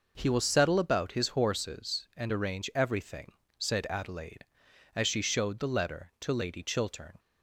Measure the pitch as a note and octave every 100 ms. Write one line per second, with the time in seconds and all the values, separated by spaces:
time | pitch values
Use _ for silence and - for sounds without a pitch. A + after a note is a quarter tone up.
0 | _ - C#3 B2 - D3 D3 F3+ F3 A2
1 | F2 B2 A#2+ - A2+ F#2+ - - - -
2 | - - A2+ G#2+ G2+ F#2+ - C#3 C3 G#2
3 | - D2+ - _ _ _ - G#2 - G2
4 | F#2+ F2 D#2+ - - _ - - - A2+
5 | A2 A2+ - - G#2 G#2 C#3 A#2+ E2+ D#2
6 | F#2 _ - B2+ F2+ F2 - - G#2+ -
7 | E2 - _ _